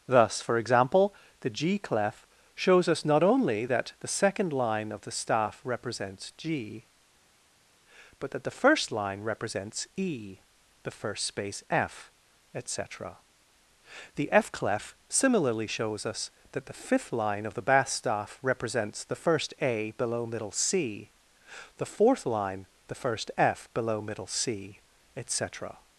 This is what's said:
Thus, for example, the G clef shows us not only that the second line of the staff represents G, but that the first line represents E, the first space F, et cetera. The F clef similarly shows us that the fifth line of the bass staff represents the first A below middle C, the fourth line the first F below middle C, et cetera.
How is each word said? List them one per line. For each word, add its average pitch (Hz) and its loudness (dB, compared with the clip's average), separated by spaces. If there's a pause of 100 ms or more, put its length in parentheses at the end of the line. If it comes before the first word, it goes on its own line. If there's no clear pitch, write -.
Thus, 120 6
for 117 0
example, 127 4 (280)
the 139 -4
G 156 -2
clef 107 -2 (280)
shows 185 6
us 165 0
not 151 6
only 170 4
that 123 0
the - -10
second 196 2
line 110 0
of 104 -10
the - -12
staff 110 0
represents 113 -6
G, 113 -6 (1400)
but 139 -6
that 123 -8
the 131 -4
first - 4
line 101 -2
represents 107 -6 (100)
E, 120 -6 (480)
the - -6
first - -6
space 101 -6
F, - -2 (440)
et - -8
cetera. - -8 (1000)
The 147 -2
F - 4
clef - -4 (140)
similarly 139 2
shows 107 -4
us - -6 (220)
that - -6
the - -16
fifth - -2
line 107 -2
of 107 -8
the 120 -6
bass 131 6
staff 104 -4
represents 123 -2
the 127 -6
first - 0
A 110 -2
below 117 -2
middle 110 -6
C, 110 -2 (680)
the 135 -4
fourth 233 4
line 98 -2 (220)
the - -8
first - -4
F 131 2
below 113 -2
middle 104 -10
C, 101 -6 (360)
et 123 -12
cetera. - -6 (220)